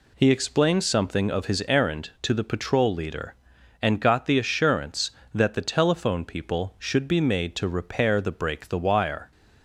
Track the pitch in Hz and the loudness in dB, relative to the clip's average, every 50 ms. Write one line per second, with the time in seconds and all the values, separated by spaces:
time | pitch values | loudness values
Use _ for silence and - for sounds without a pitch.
0 | _ _ _ - 135 135 131 - - - - 147 147 156 175 190 185 - - 110 | _ _ _ 4 6 6 6 4 0 -2 2 2 4 4 2 0 0 0 0 0
1 | 98 95 - 101 98 107 - 95 - - 101 87 98 - 131 139 123 85 76 78 | 0 2 0 0 0 0 -2 -2 -2 -2 -2 -2 0 0 2 2 2 0 -2 -6
2 | 82 - _ _ - - 120 110 107 - - - - - - 131 127 113 92 85 | -10 -12 _ _ -4 -2 -2 -2 -2 -4 -6 -6 -2 0 2 2 2 0 0 -4
3 | 80 78 - - - - - _ _ - - _ - - _ _ - 110 107 101 | -6 -6 -8 -10 -12 -12 -14 _ _ -20 -20 _ -20 -20 _ _ 0 0 0 4
4 | - 120 117 123 - - 139 131 120 - - - 160 156 127 80 71 76 - - | 4 4 4 4 2 2 2 2 2 0 -2 0 2 2 2 0 -4 -8 -6 -6
5 | - - - - - - - 107 110 104 - 101 92 - - 160 165 175 170 170 | -6 -6 -8 -16 -20 -10 0 0 0 2 2 -4 -6 -2 0 2 2 2 0 0
6 | - 117 92 85 80 - - 82 - - 85 85 92 98 - - - - - 135 | 0 -2 -2 -2 -4 -6 -8 -10 -6 -4 -2 -2 -2 -4 -8 -12 -8 -2 0 0
7 | 135 139 175 170 156 131 101 90 85 87 - - - 92 85 90 - - - - | 0 2 0 2 2 2 2 0 -2 -4 -4 -4 -4 -2 -2 -4 -6 -4 -2 0
8 | 120 110 107 104 98 101 85 _ 85 80 76 - - - - 87 85 95 101 107 | 2 2 2 0 0 -4 -6 _ -4 -4 -4 -6 -6 -6 -6 -2 0 2 2 2
9 | 95 78 73 73 - _ _ _ _ _ _ _ | 0 -2 -6 -8 -12 _ _ _ _ _ _ _